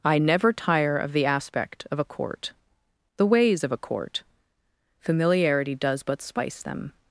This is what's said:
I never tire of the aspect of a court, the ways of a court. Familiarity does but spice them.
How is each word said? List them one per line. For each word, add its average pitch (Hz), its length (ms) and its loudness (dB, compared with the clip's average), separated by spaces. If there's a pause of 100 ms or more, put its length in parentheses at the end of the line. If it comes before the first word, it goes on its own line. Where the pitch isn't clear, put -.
I 156 140 4
never 165 340 4
tire 151 460 0
of 143 160 -4
the 147 120 2
aspect - 640 -2
of 147 80 -2
a 147 60 0
court, - 480 -8 (640)
the 202 80 4
ways 226 380 4
of 135 80 -2
a 120 60 -2
court. - 460 -6 (760)
Familiarity 165 760 2
does 135 300 -2
but 139 160 -4
spice - 420 -8
them. - 320 -8 (180)